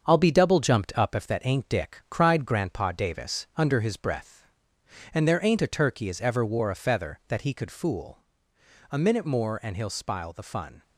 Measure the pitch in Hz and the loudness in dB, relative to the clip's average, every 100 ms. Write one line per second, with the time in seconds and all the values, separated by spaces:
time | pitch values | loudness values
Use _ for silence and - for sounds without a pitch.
0 | - 160 175 151 180 180 123 117 - - | 4 6 6 6 6 4 4 2 2 0
1 | 104 107 - 98 127 135 - 101 73 - | 0 -2 -4 -4 0 -2 0 -2 -2 -12
2 | _ - 165 165 120 110 95 - 95 87 | _ 2 2 2 0 -2 -2 -2 -4 -2
3 | 98 80 - - - - 156 131 110 95 | -4 -4 -8 -8 -8 -2 2 2 0 -4
4 | - 80 - - _ _ _ _ _ - | -6 -6 -10 -20 _ _ _ _ _ -20
5 | - 160 156 170 208 226 156 - 143 - | -6 0 2 2 2 0 -2 0 0 0
6 | 101 85 120 120 110 117 107 92 - 110 | -6 -2 -2 0 -2 0 -2 -2 -2 -2
7 | 85 - _ 110 143 - 113 - 170 95 | -4 -12 _ -4 -4 -6 -10 -4 -4 -4
8 | - - _ _ _ _ _ _ _ 143 | -8 -18 _ _ _ _ _ _ _ 0
9 | 185 233 170 127 110 110 113 92 104 - | 2 2 0 0 0 -4 -6 -6 -6 -6
10 | - 98 85 85 - 107 82 104 _ | -6 -6 -8 -12 -8 -8 -8 -16 _